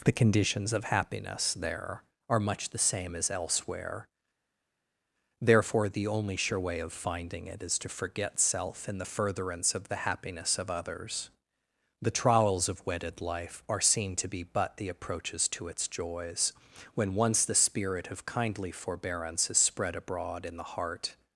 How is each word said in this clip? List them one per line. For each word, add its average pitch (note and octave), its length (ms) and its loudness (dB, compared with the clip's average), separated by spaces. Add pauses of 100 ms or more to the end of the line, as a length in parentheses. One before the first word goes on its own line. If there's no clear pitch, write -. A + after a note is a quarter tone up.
The - 80 6
conditions G#2 600 4
of G#2 120 -2
happiness G2 680 -2
there E2+ 460 -6 (260)
are A#2 120 4
much G2+ 320 0
the - 80 -6
same F2+ 360 0
as E2 140 0
elsewhere, F2+ 800 -4 (1300)
therefore A2 480 6
the G2+ 180 -2
only G#2 300 0
sure G2 240 0
way F2 200 -2
of E2 120 -6
finding E2+ 540 -6
it F2+ 160 -10
is E2+ 160 -2
to - 100 -6
forget - 500 -4
self - 480 0
in G2+ 120 -4
the F#2 80 -4
furtherance F#2 720 -2
of - 140 -6
the G2+ 120 -4
happiness F2 560 -2
of F#2+ 140 -4
others. F2 580 -6 (720)
The - 80 2
trials G#2+ 580 6
of F#2+ 160 -6
wedded E2+ 380 -4
life F2 460 -6
are G2+ 120 0
seen F#2+ 360 2
to F#2 120 -2
be F2+ 140 -6
but - 360 -2
the G2+ 100 -4
approaches E2+ 600 -4
to - 180 -6
its - 180 -4
joys E2+ 680 -4 (440)
when G2 180 2
once A2+ 320 4
the A2 80 -2
spirit F#2+ 560 2
of - 160 -10
kindly G#2 460 -2
forbearance E2+ 800 -4
is - 60 4
spread F2+ 360 2
abroad F2 500 -4
in E2+ 120 -8
the E2+ 180 -10
heart. F2 400 -4 (220)